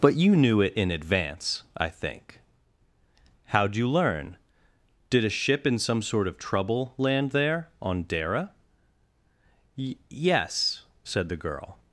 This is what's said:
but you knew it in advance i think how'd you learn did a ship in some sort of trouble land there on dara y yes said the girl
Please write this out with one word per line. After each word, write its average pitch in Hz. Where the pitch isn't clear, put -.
but 139
you 190
knew 117
it 98
in 98
advance 80
i 82
think -
how'd 101
you 117
learn 107
did 123
a 107
ship 139
in 123
some 113
sort 107
of 87
trouble 113
land 135
there 151
on 92
dara 87
y 131
yes 135
said 87
the 87
girl 76